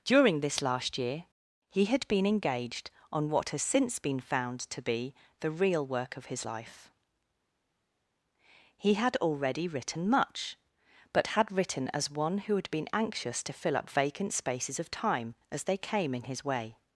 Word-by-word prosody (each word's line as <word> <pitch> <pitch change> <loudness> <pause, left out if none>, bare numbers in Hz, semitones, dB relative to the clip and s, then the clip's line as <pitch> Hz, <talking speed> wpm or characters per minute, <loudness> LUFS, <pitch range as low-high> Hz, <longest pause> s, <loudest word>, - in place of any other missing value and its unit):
During 245 - +8
this 145 -1 0
last 125 -1 0
year 135 +6 -3 0.4
he 195 0 +4
had 265 +6 +1
been 200 -3 +3
engaged 130 - 0 0.2
on 150 -1 0
what 155 - +2
has 150 - -2
since 265 -2 +3
been 140 -3 -1
found 125 0 -2
to 140 - -6
be 120 +2 -2 0.3
the 160 - 0
real 165 -2 +2
work 130 0 -4
of 130 - -12
his 125 -2 -5
life. 115 0 -10 1.9
He 205 +1 +4
had 250 +4 +2
already 150 0 0
written 160 - -3
much, 275 +1 +2 0.6
but - - +3
had 220 -1 +4
written 175 -9 0
as 145 +1 0
one 155 +7 0
who 205 +1 0
had 190 - -2
been 155 -1 -2
anxious 210 - -1
to - - -6
fill - - 0
up - - -5
vacant 145 +10 0
spaces 130 +3 -1
of 165 - -5
time 115 -1 -1 0.2
as 150 -2 -4
they 190 0 +1
came 190 -11 -1
in 120 - -6
his 130 -1 -6
way. 120 -5 -3
150 Hz, 175 wpm, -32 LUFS, 130-195 Hz, 1.9 s, During